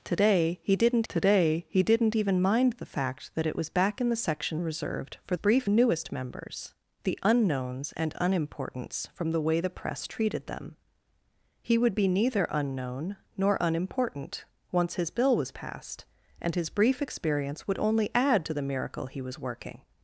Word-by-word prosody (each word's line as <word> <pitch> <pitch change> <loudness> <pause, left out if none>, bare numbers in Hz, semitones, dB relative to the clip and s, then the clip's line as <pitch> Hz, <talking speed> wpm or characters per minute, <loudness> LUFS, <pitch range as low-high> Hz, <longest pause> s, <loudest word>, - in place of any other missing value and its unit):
Today 180 -3 +3
he 195 - +4
didn't 230 +1 +3
today 175 -5 +3
he 190 -2 +4
didn't 225 +2 +3
even 195 -4 +2
mind 230 +6 +4
the 245 - -11
fact 135 -1 -4
that 160 0 0
it 155 - -2
was 160 - -2
back 195 +5 +1
in 245 - +2
the 235 - +2
section 160 -5 -2
reserved 160 -4 -4
for 180 - -1
brief 210 +6 +3
newest 210 -5 +3
members 130 -1 -7 0.3
the - - -1
unknowns 145 - +1
and 160 -1 -2
unimportants, 150 -8 -2
from 165 -2 -2
the 165 - +1
way 160 +2 +1
the 185 - -1
press - - -6
treated 220 -1 -2
them. - - -9 0.9
He 230 -1 +3
would 235 -4 +2
be 200 -3 +3
neither 200 0 +2
unknown 140 +4 -3 0.2
nor 200 +1 +3
unimportant, 170 - -2 0.3
once 175 -1 +1
his 170 -2 -1
bill 255 +2 +3
was - - 0
passed, - - -10 0.4
and 170 +1 -2
his 170 -2 0
brief 245 - +2
experience 150 - -2
would 195 - -1
only 215 0 +2
add 245 - +4
to 155 - -4
the 145 - -3
miracle 135 -1 -4
he 135 +1 -8
was 130 0 -7
working. - - -8
180 Hz, 175 wpm, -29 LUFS, 155-215 Hz, 0.9 s, he